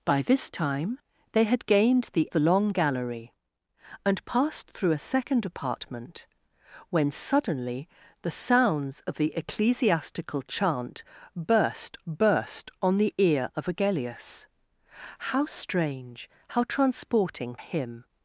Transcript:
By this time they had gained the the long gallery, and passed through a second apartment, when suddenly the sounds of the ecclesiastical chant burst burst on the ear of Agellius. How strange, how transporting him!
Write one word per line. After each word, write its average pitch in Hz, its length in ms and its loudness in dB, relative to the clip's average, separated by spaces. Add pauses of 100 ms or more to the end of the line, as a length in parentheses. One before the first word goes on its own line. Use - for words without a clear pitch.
By 139 180 2
this 262 280 0
time 156 500 -2 (340)
they 220 100 4
had 226 220 0
gained 233 480 4
the - 180 2
the 165 80 2
long 185 360 4
gallery, 123 600 -2 (720)
and 196 220 0
passed - 440 0
through 180 220 0
a 151 60 2
second 254 480 0
apartment, 131 800 -8 (640)
when 147 220 2
suddenly 135 760 -2 (340)
the 170 80 -2
sounds 160 760 2
of - 100 -6
the 151 200 0
ecclesiastical 180 1040 0
chant 127 640 -2 (320)
burst 170 600 0 (100)
burst 160 640 0 (120)
on 190 160 2
the 214 200 2
ear 151 380 4
of 151 120 -4
Agellius. 170 800 -4 (720)
How 262 260 0
strange, 135 840 -4 (200)
how 240 140 0
transporting 208 920 0
him! 120 500 -6 (200)